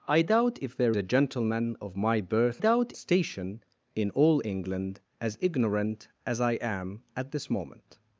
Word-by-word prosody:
I 155 +2 +6
doubt 230 +6 +3
if 130 -2 -6
there 120 -3 +3
a 100 - +2
gentleman 115 0 +1
of 100 -3 -9
my 110 +2 +2
birth 115 - +1
doubt 235 +3 +3
station 110 - -1 0.3
in 105 -2 0
all 150 +4 +5
England 95 -1 -4 0.2
as 110 -2 -3
ignorant 110 - 0 0.2
as 120 -1 -1
I 120 -1 +3
am 105 -2 -4
at 130 +1 -5
this 150 -3 -5
moment. - - -6
115 Hz, 160 wpm, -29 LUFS, 105-140 Hz, 0.3 s, I